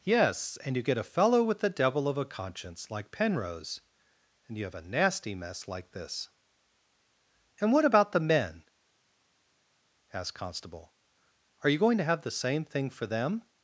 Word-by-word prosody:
'Yes, 215 +1 +3
and 135 -2 -2
you 125 - 0
get 125 +1 +1
a 110 - -1
fellow 230 - +5
with 215 -2 0
the 205 -2 +2
devil 145 -4 +1
of 140 0 -1
a 140 - -1
conscience 95 -7 -10
like 105 -1 -8
Penrose 115 - -2 0.7
and 110 - -11
you 105 - -4
have 95 - -11
a - - -10
nasty 165 - +1
mess 90 0 -10
like 90 -1 -10
this.' - - -7 1.3
'And 210 +3 +3
what 305 +3 +6
about 210 -7 +7
the 180 - +4
men?' 135 - +1 1.5
asked - - -6
Constable. - - -10 0.7
'Are 145 - +4
you 145 +1 +4
going 230 +1 +5
to 185 - 0
have 165 +1 +1
the - - -5
same 145 +5 -1
thing 140 -3 -3
for 115 - -7
them?' 155 - -2
145 Hz, 170 wpm, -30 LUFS, -, 1.5 s, about